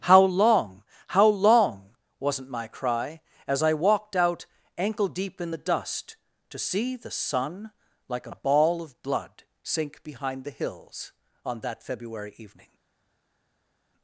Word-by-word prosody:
"How 185 +1 +10
long, 190 - +4 0.2
how 200 +3 +6
long!" 205 - +4 0.2
wasn't 135 -1 -2
my 115 -3 -5
cry, 125 +7 -3 0.3
as 140 +1 +1
I 155 0 +4
walked 205 +5 +2
out 175 -1 +2 0.3
ankle 205 +2 0
deep 190 +1 -6
in 170 -1 -4
the 165 - -4
dust - - -3 0.3
to - - -11
see 240 +7 -1
the 245 - -12
sun, 160 +12 -3 0.4
like 125 -1 -5
a - - -12
ball 155 +5 +3
of 155 -7 -14
blood, - - -4 0.2
sink 155 -2 -3
behind 135 -2 -7
the 145 - -6
hills - - -8 0.3
on 120 -2 -5
that - - -6
February 115 -4 -8
evening. 105 -3 -19
155 Hz, 140 wpm, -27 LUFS, 125-190 Hz, 0.4 s, How